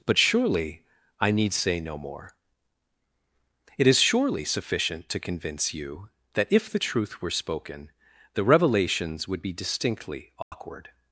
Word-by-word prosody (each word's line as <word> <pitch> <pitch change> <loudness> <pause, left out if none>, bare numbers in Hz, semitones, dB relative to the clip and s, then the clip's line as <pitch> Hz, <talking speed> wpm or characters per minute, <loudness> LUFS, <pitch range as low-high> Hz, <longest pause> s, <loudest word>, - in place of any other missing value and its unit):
But - - +1
surely 85 - +3 0.4
I 100 - +3
need 105 -2 +1
say 85 - +1
no 80 -2 -9
more. 70 -1 -13 1.5
It 140 - +4
is 130 -1 +8
surely 250 - +3
sufficient - - -2
to - - -3
convince 80 -4 -4
you 75 +7 -11 0.3
that 105 - 0
if 220 +1 +4
the 210 -1 -2
truth 110 - -3
were - - -4
spoken, 70 +1 -6 0.4
the 105 - -1
revelations 95 - +3
would 95 +1 -6
be 95 -2 -6
distinctly 85 - -4
awkward." - - -15
95 Hz, 140 wpm, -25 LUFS, 80-130 Hz, 1.5 s, is